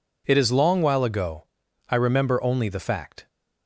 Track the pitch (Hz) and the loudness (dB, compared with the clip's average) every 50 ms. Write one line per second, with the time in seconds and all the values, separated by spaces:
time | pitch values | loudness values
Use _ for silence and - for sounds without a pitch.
0 | _ _ _ _ _ - 139 143 127 110 123 131 147 170 185 190 165 147 139 135 | _ _ _ _ _ 2 2 2 2 2 2 2 2 2 2 2 0 0 2 0
1 | 127 117 101 104 92 85 80 76 _ _ _ _ _ _ _ _ _ - 127 120 | 0 -2 -2 -4 -4 -6 -8 -12 _ _ _ _ _ _ _ _ _ -2 0 0
2 | 123 123 127 135 139 123 127 - - 123 127 131 117 104 90 95 - - 104 87 | 2 2 2 2 2 0 -2 0 0 -2 -2 0 -2 -4 -4 -6 -4 -4 -4 -4
3 | 76 - _ - - _ _ _ _ _ _ _ _ | -6 -14 _ -20 -20 _ _ _ _ _ _ _ _